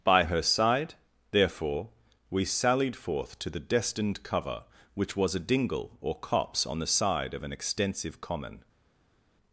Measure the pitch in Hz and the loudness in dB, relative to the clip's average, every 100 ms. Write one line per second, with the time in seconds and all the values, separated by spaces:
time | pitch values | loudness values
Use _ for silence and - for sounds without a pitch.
0 | - 92 82 85 - - 113 127 160 - | 8 6 6 2 2 2 2 2 -2 -12
1 | _ _ _ 101 92 - 78 73 110 _ | _ _ _ 4 4 2 -2 -2 -6 _
2 | _ _ _ 95 92 - 123 127 135 113 | _ _ _ -2 0 0 2 2 0 -4
3 | - 73 65 - - 78 69 120 - - | -4 -4 -4 -8 -8 -8 0 0 0 -2
4 | 107 95 - 95 69 57 - - _ - | -2 -4 -2 -4 -2 -8 -12 -20 _ -4
5 | 98 98 95 92 80 131 113 73 50 - | -2 2 0 0 0 0 2 -2 -6 -6
6 | 73 - - - - - - 80 78 - | -6 -6 -2 0 0 -4 -4 -4 -2 0
7 | 104 80 65 67 71 69 - - 98 95 | 0 0 -4 -6 -8 -8 -6 -2 -2 -2
8 | 82 - - 82 60 52 - _ _ _ | -8 -10 -8 -6 -6 -14 -20 _ _ _
9 | _ _ _ _ _ | _ _ _ _ _